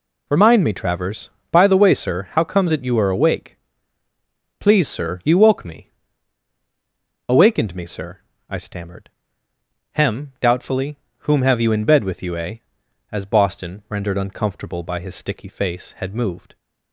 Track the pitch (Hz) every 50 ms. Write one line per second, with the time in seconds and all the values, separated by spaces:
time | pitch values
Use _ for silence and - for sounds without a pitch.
0 | _ _ _ _ _ _ 143 165 202 226 240 220 165 117 95 - - 92 87 90
1 | 90 95 107 - - - _ _ _ _ - 170 190 196 190 190 208 190 147 -
2 | - 98 85 90 98 - - 160 170 - - 196 185 170 160 143 127 127 120 110
3 | 104 95 92 104 143 165 117 - _ - _ _ _ _ _ _ _ _ _ _
4 | _ _ _ _ _ _ _ _ _ _ _ _ - 208 220 202 151 - - -
5 | 85 82 90 90 _ 147 165 185 214 220 208 - - 85 82 87 - _ _ _
6 | _ _ _ _ _ _ _ _ _ _ _ _ _ _ _ _ _ _ _ _
7 | _ _ _ _ _ - 127 135 180 233 220 - 120 98 82 90 87 87 - -
8 | - 87 90 _ _ _ _ _ _ _ 101 92 - - - 90 85 85 87 -
9 | _ _ _ _ _ _ _ _ _ _ _ _ _ _ _ _ _ _ _ -
10 | 151 127 107 127 147 139 _ _ - 120 - 175 - - 135 131 135 147 147 _
11 | _ _ _ _ _ - 147 139 127 135 127 113 117 113 110 107 107 113 156 135
12 | 107 95 87 - - 87 85 85 82 87 113 113 _ _ _ _ _ _ _ _
13 | _ _ - 107 98 101 - 107 101 95 - - - 85 92 104 _ _ 107 101
14 | 98 104 95 98 95 95 - - 110 104 - - - 82 87 87 85 90 90 87
15 | 90 92 92 - - - 98 - - 98 _ _ 101 92 87 90 - - - -
16 | 101 95 98 113 120 98 85 85 _ _ - _ _ _ _ _ _ _